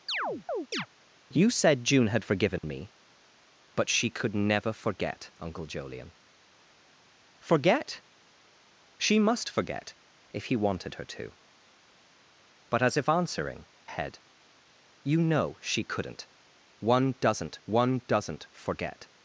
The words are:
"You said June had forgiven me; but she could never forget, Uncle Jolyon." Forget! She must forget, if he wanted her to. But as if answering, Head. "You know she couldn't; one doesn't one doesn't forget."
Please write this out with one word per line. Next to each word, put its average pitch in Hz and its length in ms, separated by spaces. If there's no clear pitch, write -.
"You 185 160
said 147 340
June 127 240
had 104 160
forgiven 92 440
me; 73 240
but - 140
she - 220
could 107 260
never 104 360
forget, - 680
Uncle 85 260
Jolyon." 69 460
Forget! 170 640
She 214 200
must 214 320
forget, - 440
if - 140
he 131 100
wanted 101 400
her 67 100
to. - 280
But 117 120
as 127 160
if 139 100
answering, 151 580
Head. - 340
"You 151 180
know 147 380
she - 240
couldn't; - 440
one 127 400
doesn't 107 460
one 120 420
doesn't 107 460
forget." - 560